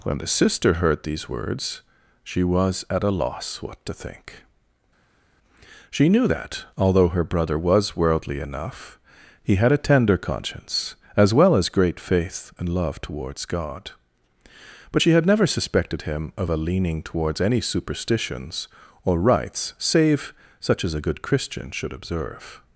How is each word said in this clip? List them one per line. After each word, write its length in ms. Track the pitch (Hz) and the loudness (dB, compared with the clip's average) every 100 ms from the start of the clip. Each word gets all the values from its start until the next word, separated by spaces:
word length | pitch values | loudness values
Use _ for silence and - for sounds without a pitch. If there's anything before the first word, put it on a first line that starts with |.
When 140 | - 73 | -4 -4
the 100 | - | -4
sister 480 | - 220 - 107 | 2 2 4 2
heard 280 | 82 85 73 | 4 2 0
these 260 | 78 78 - | -2 -8 -6
words 540 | 62 - - - - _ _ _ _ | -8 -6 -6 -8 -10 _ _ _ _
she 200 | - 92 | -6 0
was 400 | 90 90 95 92 - | 2 2 2 -2 -4
at 140 | 92 | -2
a 80 | 101 | 0
loss 500 | 95 64 - - - | 0 -2 -4 -10 -10
what 240 | - - | -12 -12
to 80 | - | -10
think. 500 | - - - - - _ _ _ _ _ _ _ _ _ _ _ _ - - _ | -10 -12 -14 -20 -20 _ _ _ _ _ _ _ _ _ _ _ _ -20 -20 _
She 200 | - 147 | 2 4
knew 180 | 214 233 | 4 2
that, 380 | 62 - - - - | -2 -4 -12 -12 0
although 300 | 95 92 90 | 4 6 4
her 160 | 87 | 2
brother 340 | 80 87 80 78 | 0 0 0 0
was 380 | 87 104 98 - | 4 2 2 0
worldly 440 | 82 80 - 71 | 2 2 -2 -8
enough, 600 | 71 69 90 - - - _ - - _ | -8 -8 -10 -12 -20 -20 _ -20 -20 _
he 140 | - 95 | 0 4
had 160 | 120 | 4
a 140 | 143 - | 2 4
tender 320 | 143 110 90 | 4 6 2
conscience, 760 | - 62 - - - - - - _ - | 0 -6 -8 -14 -8 -8 -8 -14 _ 2
as 180 | 104 | 4
well 220 | 117 185 123 | 6 6 4
as 220 | 85 - | 2 2
great 220 | 90 - | 2 0
faith 520 | - 90 85 - - - | 0 0 0 -8 -16 -8
and 120 | 87 | -4
love 320 | 87 80 73 | -2 -2 -4
towards 440 | - 73 65 69 - | -10 -8 -8 -10 -6
God; 460 | 87 78 71 - - _ _ _ _ - - - - - | -4 -4 -10 -16 -20 _ _ _ _ -20 -20 -20 -20 -2
but 100 | 151 | 2
she 120 | 170 | 4
had 140 | 165 | 4
never 220 | 165 214 190 | 4 4 2
suspected 540 | - - 95 82 78 | 0 0 -2 0 -6
him 320 | - 76 78 - | -4 -6 -6 -6
of 140 | 87 | -2
a 60 | 80 | -2
leaning 480 | 80 92 90 80 | 0 0 0 -2
towards 360 | - 85 80 78 | -4 -2 -2 0
any 220 | 92 120 | 0 0
superstitions 1040 | - 87 - - - 113 - 64 67 - - - - _ | -2 -6 -6 -10 -2 -2 -2 -10 -10 -12 -14 -20 -20 _
or 160 | 95 85 | -2 2
rites 540 | 104 95 60 - - - | 4 2 0 -10 -10 -8
save 560 | - 165 156 147 - _ _ _ | 0 4 4 2 -2 _ _ _
such 240 | - 117 | -2 -2
as 120 | 90 78 | 0 -2
a 100 | 82 | -4
good 160 | 78 | -4
Christian 480 | - 139 - - 67 | -2 -2 -2 -10 -10
should 240 | - 73 | -8 -8
observe. 680 | 65 - 82 65 - - - _ | -10 -8 -6 -6 -10 -18 -20 _